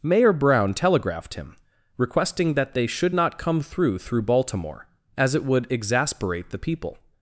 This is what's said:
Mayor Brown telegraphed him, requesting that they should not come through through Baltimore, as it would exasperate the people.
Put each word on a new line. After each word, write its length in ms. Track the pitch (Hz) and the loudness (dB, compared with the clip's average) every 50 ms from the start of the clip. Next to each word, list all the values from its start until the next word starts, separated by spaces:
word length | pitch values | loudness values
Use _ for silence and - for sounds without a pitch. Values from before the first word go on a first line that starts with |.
| - | 2
Mayor 300 | 156 180 220 247 226 185 | 4 4 6 6 4 4
Brown 400 | 147 139 139 135 117 101 98 98 | 4 4 4 4 4 4 2 0
telegraphed 640 | - - 185 185 135 - 92 82 82 - - - | 0 2 2 2 2 0 -2 -6 -6 -10 -10 -12
him, 220 | - 71 65 - _ _ _ _ _ _ _ _ | -12 -12 -14 -18 _ _ _ _ _ _ _ _
requesting 560 | - 123 120 - 143 180 - - - 175 165 147 | -2 -2 0 0 -2 -2 0 -2 0 0 0 0
that 200 | 143 135 - - | 0 -2 -2 -2
they 140 | 127 120 | -2 -2
should 260 | 110 - - 175 180 | -2 -2 -2 -2 0
not 280 | 180 175 170 160 - - | 0 0 0 -2 -2 -4
come 220 | - 170 165 160 | -4 -2 -2 -2
through 360 | 143 - - - 175 131 92 | -2 -4 -2 0 0 0 0
through 240 | 92 - - 120 117 | -2 -6 -2 -2 -2
Baltimore, 680 | 107 110 120 127 131 - - 95 82 78 76 - - _ _ _ _ _ _ | 0 2 2 2 2 0 -4 -6 -6 -8 -12 -14 -20 _ _ _ _ _ _
as 160 | - 135 127 139 | -2 0 0 0
it 100 | 143 123 | 0 0
would 260 | 135 131 127 120 - | 2 0 0 0 -2
exasperate 800 | 131 120 107 104 120 123 143 143 - - 104 92 87 87 90 - | -6 -4 -2 -2 0 0 0 -2 -4 -4 -4 -4 -4 -4 -6 -10
the 80 | - 98 | -10 -6
people. 400 | - 165 165 - - 82 - - _ _ _ _ | -4 -6 -4 -4 -6 -10 -10 -12 _ _ _ _